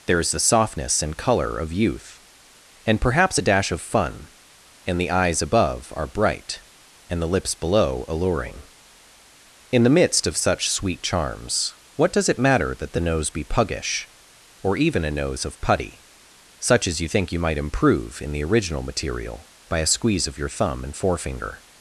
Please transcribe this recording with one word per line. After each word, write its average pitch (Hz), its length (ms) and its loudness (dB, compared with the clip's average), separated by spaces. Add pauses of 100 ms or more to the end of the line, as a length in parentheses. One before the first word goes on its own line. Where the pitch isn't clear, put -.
There 87 120 4
is 82 120 0
the 80 80 -2
softness 107 640 2
and 76 120 -4
colour 69 420 0
of 78 160 -4
youth, 92 460 -2 (680)
and 110 160 2
perhaps 151 380 2
a - 40 0
dash 98 280 2
of 85 120 -4
fun, 76 480 -2 (560)
and 87 140 0
the 85 100 0
eyes 87 320 2
above 78 540 0
are 78 100 -4
bright, - 560 -2 (480)
and 87 120 -2
the 82 80 0
lips 92 260 0
below 82 520 0
alluring. 80 540 -2 (1120)
In 120 120 6
the 120 60 6
midst - 380 4
of 82 100 -2
such - 320 0
sweet 90 320 -2
charms, 60 760 -4 (200)
what 170 180 2
does 202 160 2
it - 100 0
matter 110 360 2
that - 180 -8
the 92 80 0
nose 82 300 0
be 76 120 -6
puggish, - 680 -2 (520)
or 95 140 0
even 143 260 2
a 76 80 -2
nose 67 340 -4
of - 160 -10
putty, - 440 -2 (540)
such - 280 2
as 82 140 -4
you 80 80 -2
think 95 220 0
you 85 80 -2
might 82 180 0
improve 73 640 0
in 71 100 -6
the 73 120 -2
original 85 400 0
material 60 640 -8 (200)
by 82 120 0
a 80 80 0
squeeze 101 400 0
of 73 100 -10
your 71 120 -4
thumb 67 340 -2
and 69 120 -10
forefinger? 65 680 -4 (180)